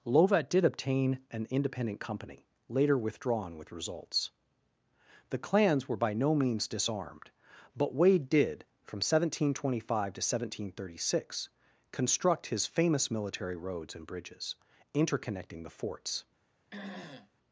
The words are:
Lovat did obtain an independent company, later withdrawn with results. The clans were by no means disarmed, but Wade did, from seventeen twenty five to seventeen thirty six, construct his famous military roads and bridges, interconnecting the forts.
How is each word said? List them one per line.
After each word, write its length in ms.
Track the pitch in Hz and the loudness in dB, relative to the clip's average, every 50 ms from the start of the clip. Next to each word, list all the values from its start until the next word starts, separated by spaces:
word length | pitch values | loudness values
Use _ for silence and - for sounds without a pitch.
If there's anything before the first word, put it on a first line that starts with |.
| _ | _
Lovat 440 | 123 120 147 180 190 208 170 127 - | 6 6 6 6 8 4 2 2 2
did 160 | - 185 175 | 2 4 4
obtain 540 | 156 - - - 135 135 135 131 131 131 131 _ _ | 4 2 0 -2 0 2 2 2 2 0 -2 _ _
an 160 | - 110 113 - | -6 -6 -4 0
independent 480 | 131 135 139 135 - 127 120 110 101 - | 0 0 0 0 -2 -2 -2 -2 -4 -4
company, 480 | - - 107 104 - - 69 - _ _ _ _ _ | -6 -6 -6 -6 -6 -12 -14 -18 _ _ _ _ _
later 300 | - 117 131 143 143 143 | -2 2 2 4 4 4
withdrawn 580 | 127 110 110 - - - 127 117 110 98 87 85 | 2 0 -2 -6 -4 -2 -2 -2 -2 -2 -6 -10
with 160 | 78 78 - | -12 -12 -12
results. 600 | - 85 80 - 90 78 - _ - - - - _ _ _ _ _ _ _ _ _ _ _ _ _ _ _ _ - - _ _ | -10 -10 -8 -8 -8 -10 -12 _ -4 -4 -4 -4 _ _ _ _ _ _ _ _ _ _ _ _ _ _ _ _ -20 -20 _ _
The 80 | - | -6
clans 500 | 127 - - - 208 214 190 151 139 117 | -6 -2 2 4 6 6 6 4 2 0
were 100 | - 120 | -2 0
by 180 | - 117 110 104 | 0 0 0 2
no 180 | 110 131 151 156 | 2 2 2 4
means 340 | 147 135 127 117 107 - | 4 2 2 0 -2 -4
disarmed, 640 | - - 101 - 117 110 101 87 71 78 78 - - _ _ _ - - - - - _ | -4 -2 -2 -2 -2 -2 -4 -6 -8 -12 -16 -20 -20 _ _ _ -20 -20 -20 -20 -20 _
but 160 | 117 143 - - | -2 -2 0 4
Wade 340 | 131 170 190 196 175 135 | 6 6 8 8 6 4
did, 380 | 127 165 151 127 82 76 - - _ _ _ _ | 4 4 4 6 4 0 -6 -12 _ _ _ _
from 160 | - - 101 | -10 -6 -4
seventeen 540 | - - 156 156 170 160 - - 156 143 139 | 0 2 2 2 2 2 0 0 0 0 0
twenty 360 | - - 135 127 113 - - | 0 -2 -2 -2 -2 -2 -2
five 240 | 113 110 101 98 95 | -2 0 0 -2 -4
to 80 | 104 | -4
seventeen 500 | - - - 113 120 107 - - 104 95 | -2 -2 -2 -2 -4 -4 -6 -6 -8 -8
thirty 460 | - - 98 87 82 82 - - - 160 | -6 -8 -10 -10 -8 -6 -4 0 0 -2
six, 320 | - _ - - - - _ _ _ _ _ _ _ _ | -2 _ -10 -10 -10 -10 _ _ _ _ _ _ _ _
construct 560 | - - 127 120 - - - 180 165 - - | -2 -2 0 0 0 2 2 2 2 2 -2
his 180 | - 123 104 - | -4 -4 -2 -4
famous 460 | - - 170 170 175 156 135 - - | -2 0 2 4 4 4 2 0 -2
military 440 | 113 110 104 98 - - 104 90 90 | -2 -4 -4 -4 -6 -6 -6 -6 -6
roads 380 | 85 85 92 92 85 80 78 - | -4 -6 -6 -6 -6 -8 -8 -12
and 140 | 87 80 | -12 -10
bridges, 480 | 80 90 90 85 - - - - - - _ _ _ _ _ _ _ - | -8 -10 -10 -10 -12 -14 -12 -12 -12 -12 _ _ _ _ _ _ _ 0
interconnecting 680 | 139 160 165 190 185 - 123 104 92 - _ - 82 82 | 0 0 0 0 -2 -2 -4 -6 -6 -8 _ -12 -12 -12
the 60 | - | -12
forts. 560 | - - - 104 - - _ - - - - _ _ _ _ _ _ _ _ _ 202 202 202 196 190 190 170 160 139 117 101 _ _ _ _ _ | -10 -6 -6 -6 -6 -8 _ -8 -8 -8 -10 _ _ _ _ _ _ _ _ _ -14 -12 -12 -12 -12 -12 -14 -16 -18 -18 -20 _ _ _ _ _